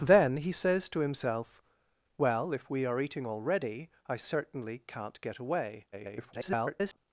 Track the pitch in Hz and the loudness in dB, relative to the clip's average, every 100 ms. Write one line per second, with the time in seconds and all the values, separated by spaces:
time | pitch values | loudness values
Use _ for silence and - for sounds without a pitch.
0 | 139 196 139 139 160 175 185 185 - 165 | 10 8 8 2 -2 0 2 2 0 -2
1 | 143 139 127 113 117 - _ _ _ _ | 0 0 -2 -2 -6 -16 _ _ _ _
2 | _ - 135 117 160 135 - 135 127 123 | _ 2 2 4 0 -4 -4 -2 0 0
3 | 143 151 120 107 120 190 117 110 160 _ | -2 -4 -6 -4 -2 -2 -2 -8 -14 _
4 | - 123 - 151 - 139 110 123 - 120 | -8 -6 -2 -4 -4 -8 -8 -10 -10 -10
5 | 107 - 117 107 123 170 110 107 - 101 | -10 -8 -8 -8 -4 -2 -2 -8 -14 -12
6 | 104 107 - 113 117 117 123 - 196 - | -10 -10 -10 -10 -2 0 -2 -2 -6 -6
7 | _ | _